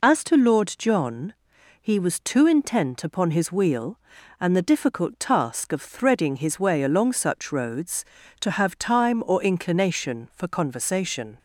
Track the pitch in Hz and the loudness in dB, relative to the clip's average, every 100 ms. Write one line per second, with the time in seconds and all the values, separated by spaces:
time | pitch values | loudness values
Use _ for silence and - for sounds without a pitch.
0 | 247 311 - 302 240 220 208 - 220 208 | 4 2 4 4 6 4 0 -2 0 0
1 | 127 117 170 - _ _ _ _ - 208 | -2 -6 -10 -12 _ _ _ _ -2 0
2 | 175 - - 247 311 302 - 240 139 123 | 0 -4 -2 4 4 4 2 -2 -2 -4
3 | 156 - 175 160 160 185 185 123 123 226 | -8 -2 0 0 0 0 0 0 -4 -12
4 | _ - - - 180 180 175 302 277 - | _ -20 -20 -4 0 2 2 2 0 -2
5 | 175 - - 226 117 - - 151 - - | -6 -4 0 0 0 -6 -8 -8 -8 -2
6 | 262 254 156 131 156 - 196 156 139 170 | 0 2 0 -2 -4 -2 0 2 2 2
7 | 240 240 151 - - 143 120 120 175 - | 2 0 -2 -4 -4 -4 -4 -6 -6 -8
8 | - - - _ 214 190 196 - - 240 | -10 -20 -20 _ -4 0 -2 -2 0 2
9 | 240 233 - 185 196 180 - 175 190 - | 2 0 0 0 2 -2 0 0 0 -2
10 | 143 117 117 - 175 - 151 120 - 190 | -6 -8 -10 -10 -6 -4 -4 -4 -4 -2
11 | 180 - 110 113 | -4 -6 -10 -12